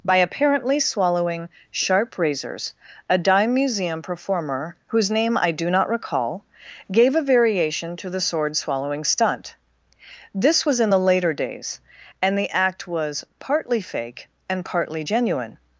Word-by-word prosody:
By 185 -1 +4
apparently 275 +8 +2
swallowing 175 -8 0 0.2
sharp 195 +6 +1
razors, 150 -6 -3 0.3
a 185 - +3
dime 195 +6 +4
museum 200 -12 0
performer, 170 -4 -4
whose 220 -2 +1
name 225 +1 +2
I 170 - +3
do 165 +2 -3
not 185 +2 +2
recall, 195 - -3 0.5
gave 235 +6 +5
a 320 - +3
variation 195 - +2
to 185 - -8
the 185 +1 -4
sword 155 -3 0
swallowing 145 +1 -2
stunt. 230 +10 +1 0.8
This 280 +14 +3
was 280 -6 +2
in 220 -3 +3
the 195 -1 +5
later 185 -3 +3
days, - - -6 0.4
and 195 +1 +2
the 200 - -1
act 185 0 +1
was 155 -4 -4
partly 255 -6 -1
fake 120 -8 -8 0.2
and 185 -1 -3
partly 160 -3 -3
genuine. 150 - -1
185 Hz, 145 wpm, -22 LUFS, 165-225 Hz, 0.8 s, gave